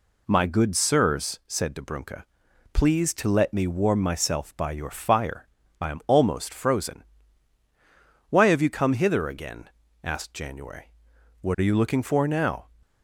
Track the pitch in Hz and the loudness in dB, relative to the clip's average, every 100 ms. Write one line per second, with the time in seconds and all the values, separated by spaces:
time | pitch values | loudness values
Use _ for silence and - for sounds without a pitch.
0 | _ _ - 98 90 87 113 87 - 147 | _ _ 2 2 4 2 2 2 0 2
1 | 92 73 - - _ - 82 71 69 73 | 2 0 -6 -10 _ -4 -4 -6 -10 -10
2 | - - - _ _ _ _ - 147 160 | -10 -16 -18 _ _ _ _ 2 2 2
3 | 170 - 107 104 107 101 92 87 104 104 | -2 -2 0 2 2 0 -2 0 2 2
4 | 92 85 - 76 - - 76 76 73 - | 0 -2 -2 -4 -6 -8 -6 -6 -10 -8
5 | - 113 107 - _ _ _ _ 80 76 | 2 2 2 -10 _ _ _ _ -8 -6
6 | - 139 117 64 - - 127 120 - - | 4 4 4 0 -8 -4 -2 -2 -4 -12
7 | - _ _ _ _ _ _ _ _ _ | -20 _ _ _ _ _ _ _ _ _
8 | _ _ _ 170 214 156 151 - 135 123 | _ _ _ 4 6 4 0 0 0 2
9 | 190 139 76 69 73 58 57 _ _ _ | 0 0 -2 -8 -12 -14 -18 _ _ _
10 | 82 76 - - 71 69 67 - - _ | -8 -8 -10 -12 -12 -10 -14 -16 -20 _
11 | _ _ _ _ 92 90 98 107 113 135 | _ _ _ _ -4 0 2 4 2 0
12 | 123 143 143 156 147 - - _ _ _ | 0 0 0 0 -2 -4 -14 _ _ _